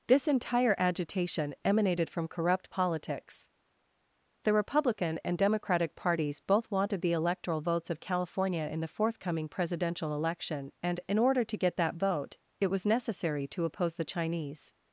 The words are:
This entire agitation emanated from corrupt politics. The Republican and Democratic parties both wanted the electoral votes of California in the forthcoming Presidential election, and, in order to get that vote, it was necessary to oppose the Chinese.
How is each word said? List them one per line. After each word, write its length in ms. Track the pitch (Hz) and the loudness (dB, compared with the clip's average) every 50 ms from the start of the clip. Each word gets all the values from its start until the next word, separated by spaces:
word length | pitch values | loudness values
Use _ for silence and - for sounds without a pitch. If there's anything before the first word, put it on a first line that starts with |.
| _ | _
This 200 | - 247 285 - | 6 4 4 6
entire 480 | 311 285 247 - - 240 247 254 240 202 | 2 2 2 0 0 0 2 4 2 2
agitation 760 | - 185 180 175 - 170 - - 190 175 175 - - 151 147 - _ _ | 4 2 0 2 0 -4 -4 -2 -2 -2 -2 -2 -2 -2 -4 -6 _ _
emanated 460 | 190 202 220 208 190 175 160 165 - | 2 2 4 4 2 2 2 0 0
from 180 | - 180 165 | 0 -4 -4
corrupt 440 | 160 - - 165 175 180 185 - - | -2 -2 0 2 2 2 0 -2 -8
politics. 800 | - 196 185 180 165 156 - - 147 - _ - - - - _ _ _ _ _ _ _ _ _ _ _ _ _ _ _ _ _ _ _ _ | -2 0 0 0 0 -2 -2 -4 -6 -6 _ -12 -14 -14 -14 _ _ _ _ _ _ _ _ _ _ _ _ _ _ _ _ _ _ _ _
The 80 | 214 | 2
Republican 680 | 214 214 208 - - 302 285 269 214 - 180 160 160 165 - | 2 2 2 2 0 2 2 2 0 0 -2 -2 -2 -2 -2
and 120 | 175 175 | -2 0
Democratic 600 | 160 202 202 214 214 - - 185 165 170 156 _ | 2 4 2 2 0 0 0 0 0 0 -2 _
parties 440 | - - 185 170 165 151 147 143 - | -4 0 0 0 2 0 -2 -4 -6
both 300 | _ - 196 226 - _ | _ 2 2 2 2 _
wanted 300 | 202 190 196 202 208 175 | -2 -2 0 0 -2 -2
the 120 | 175 170 | 0 0
electoral 480 | 170 160 160 170 180 _ - 180 165 156 | 0 2 0 0 -2 _ -4 -4 -4 -2
votes 300 | 151 175 170 170 - - | 0 0 -2 -2 -2 -4
of 100 | 160 - | -6 -6
California 680 | - - 190 180 180 - - 196 190 190 180 165 156 147 | -4 -2 -2 -2 -2 -2 -2 -2 -2 0 0 -2 -4 -4
in 80 | 156 165 | -4 -4
the 80 | 160 160 | -4 -6
forthcoming 600 | - - 208 226 226 - - 190 165 160 156 151 | -2 0 0 0 0 -2 -4 -2 -2 -2 -4 -4
Presidential 680 | - - 175 165 175 160 175 170 170 - 170 151 151 | -2 -4 -2 -2 0 -2 -2 -2 -2 -2 -2 -2 -2
election, 580 | 147 156 160 175 _ - - 156 143 139 139 _ _ | 0 0 -2 -2 _ -4 -4 -4 -4 -6 -10 _ _
and, 180 | - 180 180 - - - | -4 -4 -4 -4 -2 0
in 100 | 202 214 | 2 4
order 260 | 233 262 269 262 226 | 4 4 4 2 0
to 120 | - - | -2 -2
get 200 | 190 - 180 - | 0 0 0 2
that 200 | - 170 160 - | 2 -2 0 0
vote, 420 | 165 196 196 180 151 139 - - _ _ _ _ _ | 0 0 0 0 0 -2 -6 -10 _ _ _ _ _
it 80 | 196 180 | 0 0
was 180 | 185 190 - | 0 0 2
necessary 600 | 208 214 247 - - 196 - - 160 151 147 139 - | 2 2 2 0 -2 -4 -2 -2 -2 0 -2 -4 -4
to 160 | - - 170 | -2 -2 -2
oppose 300 | 160 - - 185 170 - | -2 0 0 -2 -2 0
the 100 | - 160 | -4 -6
Chinese. 680 | - - 175 165 165 170 170 151 139 151 - - - _ _ _ _ | -4 -2 -2 -2 -2 -2 -2 -4 -6 -8 -10 -12 -14 _ _ _ _